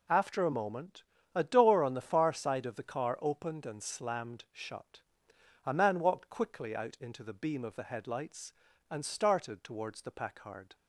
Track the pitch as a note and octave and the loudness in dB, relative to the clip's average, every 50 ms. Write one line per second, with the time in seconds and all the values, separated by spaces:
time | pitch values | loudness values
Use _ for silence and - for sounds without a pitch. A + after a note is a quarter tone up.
0 | _ - E3 F#3+ G3 - - G3+ F3+ D#3+ C#3 A#2+ G#2+ G#2 G#2+ A#2+ D#3+ F#3 _ - | _ 4 4 4 4 2 0 0 0 2 2 0 -2 -4 -6 -8 -10 -12 _ -20
1 | _ _ _ _ _ _ _ F3+ D#3+ - - B3 A#3+ A3 G#3+ F3+ D3 C3 C3 B2 | _ _ _ _ _ _ _ -2 0 6 8 8 10 10 8 6 4 2 0 -2
2 | - - - D#3+ D#3+ D#3+ D3+ - - D3 C3+ C3 A#2+ B2 G#2+ - B2+ - - C#3+ | -4 2 4 4 4 4 2 0 -2 -2 -2 -2 -4 -6 -8 -8 -12 -8 -4 -2
3 | B2 A#2+ B2+ - - D3+ C#3+ _ - E3 D#3+ D#3 C#3 B2 G#2+ G#2 - - - - | -2 -2 -2 0 -2 -2 -2 _ -6 -8 -8 -8 -10 -10 -10 -10 -10 -10 -10 -8
4 | C3+ A#2 A#2 A#2 A#2 A#2 A#2+ A#2 - _ _ - - - B2+ G2+ - _ - - | -6 -4 -4 -4 -6 -8 -12 -14 -16 _ _ -14 -12 -10 -12 -12 -14 _ -20 -20
5 | _ _ _ _ _ _ _ _ _ _ _ _ _ C#3 C3+ D#3+ G3+ G3+ F#3 F3 | _ _ _ _ _ _ _ _ _ _ _ _ _ -2 2 4 4 4 4 6
6 | D#3 F#3 F3+ - - _ - - F#3+ - - - B2+ A2 A2 G#2+ A2 A#2 - _ | 4 2 2 2 -8 _ -4 -4 -4 -4 -4 -10 -8 -6 -4 -4 -4 -6 -8 _
7 | C3+ A#2+ A#2 - A2 G#2+ G#2 G2 - D#3 D3+ C3+ A#2+ A2 - - A#2+ - B2+ A2 | -12 -12 -12 -10 -10 -12 -8 -4 -4 -4 -2 -2 -4 -6 -8 -8 -10 -8 -8 -8
8 | G2+ A#2 A#2 B2+ D3+ - - - - - _ _ _ _ _ _ _ _ - D3 | -6 -4 -4 -4 -6 -8 -12 -16 -16 -16 _ _ _ _ _ _ _ _ -8 -6
9 | D3+ - - - A3 G#3 G3 E3+ - - A2 F#2+ - - A#2+ G#2+ A2 A2 G#2+ - | -6 -6 -4 2 4 4 4 4 0 -6 -12 -12 -10 -10 -8 -6 -6 -6 -8 -10
10 | _ B2+ _ - B2 G#2 _ - - G#2+ G2+ G2 F#2+ F#2+ - _ _ | _ -12 _ -6 -8 -8 _ -12 -16 -14 -14 -14 -14 _ -20 _ _